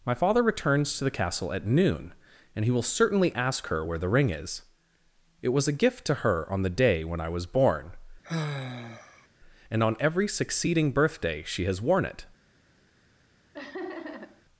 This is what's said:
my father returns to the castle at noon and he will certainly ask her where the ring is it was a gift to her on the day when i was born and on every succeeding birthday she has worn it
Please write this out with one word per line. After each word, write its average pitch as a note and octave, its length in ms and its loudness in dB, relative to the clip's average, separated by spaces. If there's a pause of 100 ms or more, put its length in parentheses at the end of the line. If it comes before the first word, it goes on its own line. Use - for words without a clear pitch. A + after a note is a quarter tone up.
my B2 100 0
father G#3 260 4
returns D3 560 2
to - 60 -2
the C3+ 80 0
castle F2 420 -2
at F#2+ 120 -4
noon G#2 480 2 (420)
and G#2+ 100 -2
he B2 60 2
will B2 100 2
certainly G3 540 2
ask B2+ 320 -2
her D#2+ 180 -2
where E2 160 -4
the F2+ 100 -2
ring B2 220 4
is D#2 320 -8 (800)
it B2+ 60 0
was C#3 180 2
a D3 60 2
gift A#3 340 0
to D3+ 80 2
her F2 360 0
on F#2+ 120 0
the F#2+ 60 2
day F2+ 360 4
when E2 160 -4
i E2 80 -4
was F2 180 -4
born E2+ 460 2 (1800)
and A2 140 0
on A2 160 2
every F3 300 0
succeeding D#3 640 0
birthday E2+ 500 0
she - 220 -4
has F#2+ 160 0
worn D3+ 240 2
it - 220 -10 (2250)